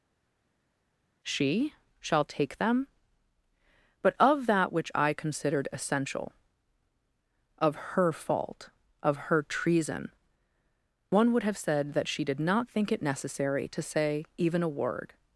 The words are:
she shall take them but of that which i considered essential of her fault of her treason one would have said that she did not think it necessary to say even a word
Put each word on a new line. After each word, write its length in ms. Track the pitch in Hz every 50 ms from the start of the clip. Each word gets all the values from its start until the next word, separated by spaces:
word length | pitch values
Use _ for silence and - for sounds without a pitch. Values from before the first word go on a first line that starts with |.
| _ _ _ _ _ _ _ _ _ _ _ _ _ _ _ _ _ _ _ _ _ _ _ _
she 520 | _ - - - 147 135 156 220 285 302 - _ _ _ _ _
shall 240 | - - 170 151 147
take 320 | - - - 147 - -
them 320 | _ 190 220 240 254 269 _ _ _ _ _ _ _ _ _ _ _ _ _ _ _ _ _ _ _ _ _ _ _
but 140 | - 190 - -
of 280 | - 262 302 285 254
that 260 | 226 208 196 185 -
which 180 | - 165 160 - -
i 180 | - 147 151
considered 560 | 151 - - 156 143 - - 143 151 143 131 -
essential 640 | - 127 - - 147 139 135 - - - - - _ _ _ _ _ _ _ _ _ _ _ _ _ _ _ _ _ _ _ _ _ _ _ _ _ -
of 160 | 156 156 147
her 360 | - - - - 190 185 165
fault 600 | 156 - - - 151 90 - - - _ - - _ _ _ _ _ _
of 140 | - 147 143 139 - -
her 140 | 170 156
treason 680 | 143 _ - - - 170 170 165 156 - - 69 - - _ _ _ _ _ _ _ _ _ _ _ _ _ _ _ _ _ _ _ _
one 240 | 185 202 233 240
would 100 | 233 240
have 140 | 214 214 196
said 360 | - - - 151 147 143 143
that 160 | 139 151 -
she 160 | - - - 151
did 160 | 139 135 139
not 300 | 156 170 196 226 240 -
think 220 | - 214 214 202
it 100 | 220 -
necessary 680 | - 143 139 - - 139 - - 139 139 139 135 127
to 140 | - - -
say 420 | 156 - - 160 151 151 147 151 156 _ _
even 240 | - 175 165 165 175
a 60 | 170
word 460 | 165 143 139 123 123 - - - - - _ _ _ _